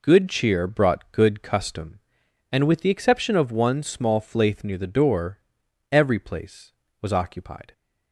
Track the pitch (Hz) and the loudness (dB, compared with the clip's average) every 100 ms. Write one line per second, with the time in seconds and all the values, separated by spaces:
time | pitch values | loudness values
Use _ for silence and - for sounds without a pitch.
0 | - 190 185 - 117 90 92 110 95 - | 6 4 4 -2 0 0 -2 2 2 2
1 | _ - 107 104 - 101 - - 78 - | _ 2 2 2 -6 -6 -4 -12 -14 -18
2 | _ _ _ _ _ 131 147 165 190 196 | _ _ _ _ _ 0 2 2 0 0
3 | - 247 - 196 127 113 117 139 151 - | 0 0 0 0 0 0 0 -2 -8 -4
4 | 117 110 - 113 107 101 104 92 92 117 | -2 -2 -2 0 0 0 -8 -6 -4 0
5 | 147 92 85 101 _ _ _ _ _ 143 | 0 0 -4 -10 _ _ _ _ _ 2
6 | 139 104 - 82 85 - - _ _ _ | 2 -2 -4 -12 -12 -20 -20 _ _ _
7 | 101 95 87 - - - - _ _ _ | -2 -2 -2 -12 -16 -18 -20 _ _ _
8 | _ | _